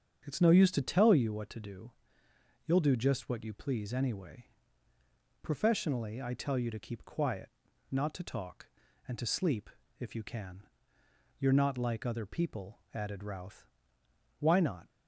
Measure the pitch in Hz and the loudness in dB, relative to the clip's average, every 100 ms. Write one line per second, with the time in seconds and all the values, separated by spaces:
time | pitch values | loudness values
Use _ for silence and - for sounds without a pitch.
0 | _ _ - - 170 175 190 - 131 180 | _ _ -12 4 8 10 8 4 0 4
1 | 226 160 113 107 107 113 104 95 113 _ | 6 6 2 -4 -8 -10 -12 -12 -14 _
2 | _ _ _ _ _ _ - 180 147 127 | _ _ _ _ _ _ 0 2 4 2
3 | 131 135 - 117 110 104 - 120 101 123 | 2 0 -2 -6 -6 -8 -4 -4 -4 -2
4 | 135 101 87 123 - _ _ _ _ _ | -2 -4 -10 -16 -20 _ _ _ _ _
5 | _ _ _ _ - 151 220 226 165 123 | _ _ _ _ -6 0 2 2 0 -2
6 | 110 113 123 123 - 135 117 107 - 117 | -4 -6 -8 -6 -2 -2 -2 -6 -10 -12
7 | - - 143 98 - _ _ _ _ 135 | -8 -2 -2 -2 -8 _ _ _ _ -2
8 | 151 - 175 117 90 - - _ _ _ | -2 -6 -8 -6 -8 -14 -20 _ _ _
9 | - 120 117 - 180 110 - _ _ _ | -10 -6 -6 -2 -2 -2 -6 _ _ _
10 | 120 113 107 113 95 92 - _ _ _ | -8 -8 -8 -8 -8 -14 -20 _ _ _
11 | _ _ _ _ 135 135 139 123 120 117 | _ _ _ _ 2 4 2 0 -4 -2
12 | 123 117 104 - 170 107 95 - _ 113 | -4 -4 -6 -4 -4 -4 -10 -16 _ -8
13 | 104 101 101 95 92 - _ _ _ _ | -6 -6 -8 -8 -10 -16 _ _ _ _
14 | _ _ _ _ 147 185 156 90 - _ | _ _ _ _ 2 4 2 -2 -14 _